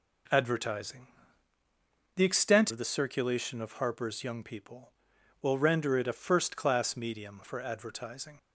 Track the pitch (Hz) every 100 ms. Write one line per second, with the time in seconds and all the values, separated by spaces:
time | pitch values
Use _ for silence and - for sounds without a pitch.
0 | _ _ - 143 120 120 117 104 101 131
1 | 123 - _ _ _ _ _ _ _ _
2 | _ - 185 - - 208 220 113 117 -
3 | 135 - 123 123 - 120 110 - 127 117
4 | 117 - 127 117 110 110 - 123 - _
5 | _ _ _ _ 139 135 151 165 147 131
6 | 120 - - 175 - - 147 123 117 -
7 | 117 107 104 101 - 123 127 107 113 -
8 | 113 131 151 147 _